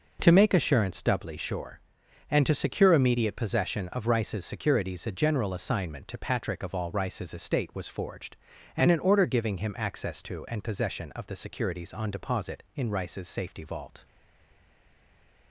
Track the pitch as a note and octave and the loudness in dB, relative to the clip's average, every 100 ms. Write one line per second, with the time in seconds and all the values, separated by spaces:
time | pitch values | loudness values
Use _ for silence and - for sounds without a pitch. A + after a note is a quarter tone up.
0 | _ - - F3 G#3 F#3 - B2 G2 - | _ 4 8 8 8 4 4 2 2 0
1 | - G2 E2+ D#2 - F#2+ - - _ _ | 0 0 -2 -8 -4 -6 -6 -16 _ _
2 | _ _ - D3 C#3+ D3+ C3 - G3 D#3 | _ _ 0 2 4 2 0 6 6 8
3 | B2+ A#2+ G#2+ - G#2+ A2 F#2 G#2+ F2+ B2 | 6 4 0 0 0 0 0 -4 -4 -4
4 | A2 A2+ G#2+ G#2 - - D#3 B2+ F#2 F2+ | 0 0 0 -4 -4 -2 0 2 0 -4
5 | - F#2 D3+ D3+ G2+ F#2 - A2+ F2+ C#2+ | -6 0 2 2 0 -2 -2 -2 -2 -8
6 | - - - B2 - F#2 F#2 F#2 E2+ G2 | -10 -10 -2 -2 -2 -4 -4 -4 -2 -2
7 | F#2+ - F2+ F2 - C#3+ F2+ F#2+ - - | -2 -4 -6 -6 -2 -2 -2 -8 -8 -6
8 | D#2 - - - _ - - - C3+ E3 | -6 -8 -14 -16 _ -20 -12 2 4 4
9 | F#3 G3+ D#3 A#2+ G#2+ F#2 G#2+ A2 G#2+ - | 4 4 4 2 0 -2 -4 -4 -6 -4
10 | G2 - - E2+ C#2+ A2 - G2 G#2 - | -6 -6 -8 -8 -6 -6 -6 -2 -2 -4
11 | D#2+ - - G2 - - G#2+ F2 E2+ F2 | -8 -10 -8 -8 -8 -4 -4 -2 -8 -4
12 | G#2+ F#2+ - A#2+ F2+ D2+ - - A#2+ G2+ | -4 -4 -4 -4 -4 -10 -10 -6 -2 -2
13 | F2+ - F2+ - F2+ - D#2 E2 C#2 - | -4 -6 -4 -4 -6 -8 -8 -8 -8 -16
14 | - _ _ _ _ _ _ _ _ _ | -20 _ _ _ _ _ _ _ _ _
15 | _ _ _ _ _ | _ _ _ _ _